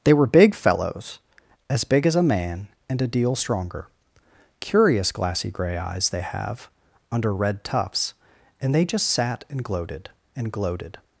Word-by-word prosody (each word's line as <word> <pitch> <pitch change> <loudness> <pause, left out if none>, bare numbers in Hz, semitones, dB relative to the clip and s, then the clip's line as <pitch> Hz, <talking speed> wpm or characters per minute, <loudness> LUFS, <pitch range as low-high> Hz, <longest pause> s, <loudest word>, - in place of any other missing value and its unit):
They 150 - +8
were 145 -1 +6
big 190 - +8
fellows, - - -1 0.5
as - - +1
big 140 +5 +3
as 165 - +3
a 175 - +4
man 95 - -1 0.2
and 130 -1 -3
a - - 0
deal 125 +1 0
stronger. 90 -7 -4 0.7
Curious 120 - +3
glassy 90 -3 -3
gray 90 -1 -5
eyes 90 +1 -1
they 90 - -5
have, - - -8 0.4
under 115 -2 -1
red 100 0 -2
tufts, - - -2 0.4
and 135 0 -1
they 160 +3 +4
just 205 +3 0
sat 120 -1 -1
and 135 -4 -7
gloated 90 -7 -7 0.3
and 115 -3 -6
gloated. 90 -5 -6
115 Hz, 160 wpm, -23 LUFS, 90-140 Hz, 0.7 s, They